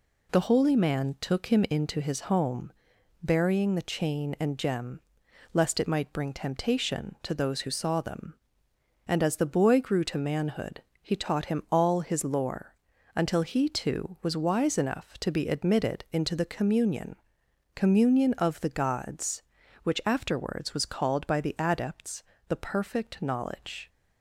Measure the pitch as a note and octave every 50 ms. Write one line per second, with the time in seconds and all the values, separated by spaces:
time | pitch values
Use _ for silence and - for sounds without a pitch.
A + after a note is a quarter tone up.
0 | _ _ _ _ _ _ - F3+ - - A#3 B3+ C4+ D4 C#4+ A#3+ F3 D#3 C#3 C3+
1 | C3+ C#3 C#3 _ - - F#3 F3+ - - A#3 A3 G3 - D3+ D3+ D3+ - - D3+
2 | C#3 D3+ C#3 - - - F#3+ F#3 D#3 B2+ B2 B2 - - _ _ _ _ _ _
3 | _ _ _ _ E3+ D#3 E3 D#3+ E3+ F#3 F#3+ G3 G3+ G3+ F#3+ F3 - - - -
4 | F3 D#3 D3 D3 D3 C#3+ C#3+ - D#3 D3 C#3 C3+ - C#3+ B2+ A#2+ A#2+ B2 C3 -
5 | _ _ _ _ _ _ _ - - _ - E3+ D#3+ - - - - - D#3+ D3+
6 | C#3+ _ _ D3 C#3+ C#3 C3+ - - C#3 C3+ - - A#3 B3 B3+ - - - -
7 | - - - _ - - E3 D3 C#3+ C3+ C3+ - - C3+ C3+ - - D#3+ E3 E3
8 | - - - - - - - _ _ _ _ _ _ _ _ _ _ _ _ _
9 | _ - E3+ E3+ D#3+ D#3 D3 - F3 D3 - F3+ F#3+ A3 B3 C4+ B3+ - G3 F3+
10 | E3 - - D3 C#3 C#3+ D3+ D#3 D3+ D3+ - - - - - - _ _ _ _
11 | _ - G3+ F#3 - - E3 D3 D3 - D#3+ D3 - _ - E3 E3+ F3 F3 F3+
12 | E3+ - E3+ D3+ - C#3 C#3 C#3 C3 B2+ - - - - _ _ _ _ _ _
13 | _ _ _ - E3+ - - E3+ E3 - - B3+ C#4 D4+ - - - D3+ - -
14 | - - F3+ _ - E3+ D#3+ D#3+ D#3 E3+ F#3 A3+ C#4 D4+ - - C#3+ C3 - -
15 | - _ - - - F#3 D3+ D#3+ D3 - D3+ C#3+ - F3 G#3 A3+ D#3+ B2 - -
16 | - _ - E3 D#3+ - E3+ D#3+ E3+ - - - G3+ G3+ G#3+ A#3 A#3+ G#3 D3 -
17 | - - - _ _ _ _ _ _ _ _ _ _ _ _ - - F#3+ F#3+ G#3
18 | A#3 B3 B3+ C4 C4+ C4 A#3 - F3 E3+ E3 - - D#3 - - C#3 C3 B2+ B2
19 | - - D3 - - - - - _ _ _ _ _ _ - - _ E3+ D#3+ -
20 | - G#3 A#3+ C4+ - - D#3+ C3 - - - - D3 - - D3 - - - -
21 | - C3 C3+ D3 - - D#3 D3 D3 D3+ - - D#3+ E3+ F3 - B2 C3+ - -
22 | _ - - - _ _ _ _ _ _ F3+ - - - - G3 G3+ - - A#3
23 | A3+ _ - - D#3+ C#3 B2+ A#2+ - G1+ G1+ - _ - - - - _ _ _
24 | _ _ _ _